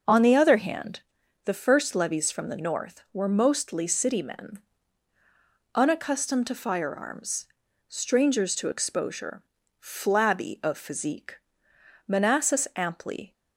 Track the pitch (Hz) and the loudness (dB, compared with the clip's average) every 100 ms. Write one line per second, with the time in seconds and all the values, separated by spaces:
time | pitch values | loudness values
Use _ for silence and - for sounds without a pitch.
0 | - 226 240 262 311 220 190 73 - - | 4 6 8 6 6 6 2 -8 -10 -14
1 | _ _ _ _ - 196 - 285 285 185 | _ _ _ _ -6 -2 4 4 2 -2
2 | 170 160 151 - 160 160 165 156 - - | -2 0 -2 -4 -6 -6 -4 -4 -6 -16
3 | _ 196 196 202 254 285 - 165 170 - | _ -4 0 4 4 2 -4 -4 -2 0
4 | 247 269 143 - - 202 _ _ _ _ | 0 -2 -6 -12 -14 -18 _ _ _ _
5 | _ _ _ _ _ _ _ - 277 320 | _ _ _ _ _ _ _ 2 2 2
6 | - 277 - 262 240 240 226 180 151 - | -2 -4 0 -2 -2 -4 -4 -2 -4 -6
7 | - - - - - _ _ _ _ - | -12 -12 -8 -8 -8 _ _ _ _ -10
8 | - 247 285 247 185 - 165 - - 180 | 0 4 4 2 0 -2 -4 -4 -4 -4
9 | - - - - _ _ _ _ - - | -6 -8 -12 -12 _ _ _ _ -16 -4
10 | 202 202 220 185 - - 156 143 - 143 | 2 4 2 0 -4 -4 -4 -4 -8 -6
11 | 151 143 - - _ _ _ _ - - | -4 -6 -12 -20 _ _ _ _ -20 -18
12 | - 196 208 277 285 269 - - 175 170 | -2 2 4 2 2 -2 -2 -4 -4 -6
13 | - - 190 _ _ | -10 -10 -12 _ _